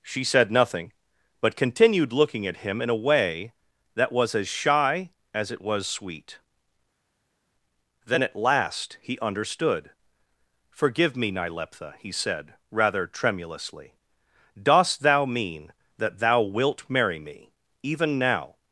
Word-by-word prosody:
She 130 - -6
said 120 -4 +4
nothing, 120 -8 +1 0.5
but - - +1
continued 155 - +4
looking 130 -8 +1
at 90 -3 -6
him 100 -2 -5
in 120 - -3
a 115 - +2
way 110 - +1 0.4
that - - +1
was 120 -2 0
as 95 - -1
shy 150 - +1 0.2
as 105 -1 -4
it - - -10
was 105 -1 -3
sweet. 85 -7 -8 1.7
Then - - +2
at - - -1
last - - 0
he 125 - -7
understood. 105 -1 -3 0.8
"Forgive 150 +1 +1
me, 115 -5 -1
Nyleptha," 85 -3 -8
he - - -12
said, - - -4 0.2
rather - - +1
tremulously. 85 -3 -5 0.7
"Dost 180 - +5
thou 140 -1 +5
mean 95 - -5 0.3
that - - -4
thou 115 +1 +4
wilt 115 +10 -2
marry 125 -11 +1
me, 75 - -18 0.3
even 155 0 -1
now?" 125 -8 0
115 Hz, 130 wpm, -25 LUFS, 95-140 Hz, 1.7 s, Dost